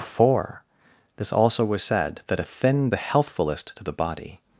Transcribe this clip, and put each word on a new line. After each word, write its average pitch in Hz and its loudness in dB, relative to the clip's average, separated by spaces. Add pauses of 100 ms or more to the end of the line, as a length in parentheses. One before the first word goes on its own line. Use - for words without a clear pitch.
Four, - 2 (540)
This - -6
also 113 4
was 104 -2
said, 82 -2
that 90 -2
a - -8
thin 135 2
the 104 0
healthfulest - -2
to - -18
the 82 -6
body. - -6 (200)